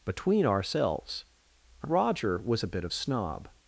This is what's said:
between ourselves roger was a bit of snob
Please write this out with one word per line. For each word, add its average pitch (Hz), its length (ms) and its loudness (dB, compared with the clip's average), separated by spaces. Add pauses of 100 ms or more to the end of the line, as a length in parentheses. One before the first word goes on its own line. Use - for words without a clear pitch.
between 185 400 2
ourselves 98 800 0 (580)
roger 165 560 2
was 113 240 0
a - 40 -4
bit 90 160 -4
of 87 100 -6
snob 107 580 -4 (180)